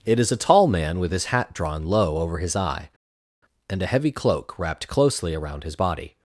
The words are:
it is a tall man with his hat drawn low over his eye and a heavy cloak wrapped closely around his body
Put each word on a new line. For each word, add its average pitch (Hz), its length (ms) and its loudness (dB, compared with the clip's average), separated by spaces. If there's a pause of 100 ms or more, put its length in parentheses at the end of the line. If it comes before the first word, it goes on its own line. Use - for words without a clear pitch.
it 113 140 4
is 120 120 2
a 123 60 0
tall 190 300 6
man 85 320 0
with 90 120 0
his 92 140 -2
hat - 280 -2
drawn 78 320 -4
low 85 320 2
over 82 200 -2
his 82 180 -4
eye 92 340 -4 (800)
and 98 120 -4
a 185 60 -2
heavy 143 240 0
cloak - 460 -2
wrapped 80 300 -6
closely 135 480 0
around 73 280 -8
his 80 120 -10
body 85 460 -4 (140)